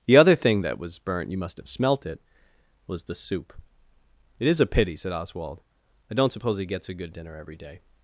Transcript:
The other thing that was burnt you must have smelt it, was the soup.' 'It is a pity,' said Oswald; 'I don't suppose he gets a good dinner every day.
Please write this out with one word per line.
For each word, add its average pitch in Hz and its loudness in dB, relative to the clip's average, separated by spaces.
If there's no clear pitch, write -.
The 123 10
other 165 10
thing 110 2
that 67 -4
was 85 -12
burnt 90 -4
you 92 -6
must 90 -8
have - -14
smelt 131 0
it, 80 -8
was 90 -8
the - -10
soup.' - -6
'It 123 0
is 165 2
a 143 4
pity,' 90 0
said 90 -8
Oswald; 82 -8
'I 110 -10
don't 131 2
suppose 110 -2
he 98 -4
gets 92 -6
a 95 -10
good 87 -10
dinner 82 -14
every 78 -14
day. 76 -16